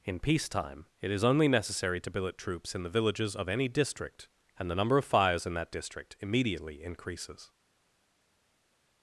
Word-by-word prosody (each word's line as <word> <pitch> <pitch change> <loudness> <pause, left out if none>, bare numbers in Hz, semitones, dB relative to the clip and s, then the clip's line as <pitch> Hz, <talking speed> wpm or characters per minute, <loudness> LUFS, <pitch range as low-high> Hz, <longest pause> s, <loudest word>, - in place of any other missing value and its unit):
In 95 -3 -5
peacetime 85 - -1
it 95 - -3
is 100 +2 -1
only 140 +6 +7
necessary 100 -7 +2
to - - -8
billet 95 -3 -4
troops 90 -3 -7
in 100 - -5
the 90 - -7
villages 110 0 +1
of 100 -3 -5
any 130 +8 +1
district 140 +3 -2 0.3
and 90 -3 -5
the - - -3
number 115 +8 +4
of 140 - +2
fires 90 -10 +4
in 90 - -4
that 85 -1 -5
district - - -9
immediately 100 - -1
increases. 85 0 -10
100 Hz, 165 wpm, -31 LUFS, 90-120 Hz, 0.3 s, only